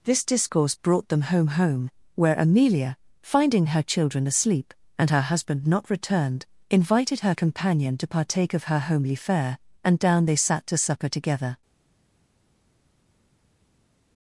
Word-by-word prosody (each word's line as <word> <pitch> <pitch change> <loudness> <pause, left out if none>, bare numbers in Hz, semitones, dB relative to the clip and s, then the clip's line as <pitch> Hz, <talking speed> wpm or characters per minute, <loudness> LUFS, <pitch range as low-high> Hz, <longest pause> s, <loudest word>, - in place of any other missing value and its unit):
This 250 +1 +1
discourse 160 - +1
brought 175 +1 -1
them 155 -2 +1
home 165 +2 +1
home, 145 -6 -1 0.2
where 165 -4 +3
Amelia, 160 - +3 0.2
finding 280 - +2
her 155 0 0
children 145 -4 -1
asleep, 140 - +1 0.2
and 160 -1 +1
her 145 -2 +3
husband 150 -2 -3
not 185 +8 0
returned, 170 -9 -2 0.2
invited 220 +7 +2
her 200 -3 +1
companion 160 -5 -1
to 165 - -6
partake 170 +3 -2
of 170 -4 -3
her 155 -2 0
homely 145 -3 -1
fare, 135 -3 -2 0.3
and 180 -1 +4
down 170 -1 +3
they 155 -1 +1
sat 155 +1 +1
to 170 - -3
supper 150 -1 0
together. 140 -4 -4
160 Hz, 140 wpm, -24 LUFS, 145-180 Hz, 0.3 s, and